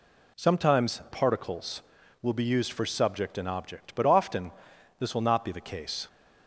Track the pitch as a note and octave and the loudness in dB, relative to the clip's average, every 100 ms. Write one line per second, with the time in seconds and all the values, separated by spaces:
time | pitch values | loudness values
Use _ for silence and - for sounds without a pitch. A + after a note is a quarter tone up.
0 | _ _ _ - F3 F3 D#3 C3+ A#2+ - | _ _ _ 0 2 4 4 4 2 -4
1 | - - C3 A2 - E2+ - - _ _ | -12 0 2 2 -4 -8 -8 -12 _ _
2 | _ _ A#2+ A#2 A#2+ B2 A2+ - A2+ - | _ _ -2 0 2 2 0 -4 -4 2
3 | A2+ G2+ F#2+ - F#2 F#2 - F2 - - | 0 0 -4 -4 -4 -6 -8 -16 -10 0
4 | B2+ F#3 - G#2 F2+ - - - _ _ | 4 4 4 -6 -6 -12 -20 -20 _ _
5 | B2 A#2+ A#2 A#2 G#2+ F2 - F2 D2+ - | -4 0 2 2 0 -10 -10 -10 -8 -10
6 | - _ _ _ | -12 _ _ _